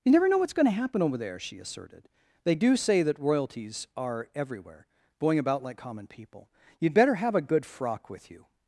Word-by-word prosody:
"You 260 - +5
never 340 +5 +7
know 385 0 +4
what's 365 - -1
going 315 - +4
to 255 - +5
happen 220 -2 -1
over 150 -5 0
there," 115 -7 -7
she 90 - -11
asserted. - - -14 0.3
"They 170 -1 +2
do 245 +10 +4
say 210 -7 +3
that 150 -1 -1
royalties 135 -7 -3
are 120 -3 -6
everywhere, 130 - -10 0.3
going 155 +1 +2
about 140 -1 0
like 130 -1 -11
common 110 -5 -13
people. 110 0 -21 0.3
You'd 165 -1 +1
better 245 +5 +7
have 230 0 -2
a 185 - +4
good 155 +2 0
frock 115 -5 -7
with - - -16
you." - - -22
150 Hz, 215 wpm, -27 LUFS, -, 0.3 s, never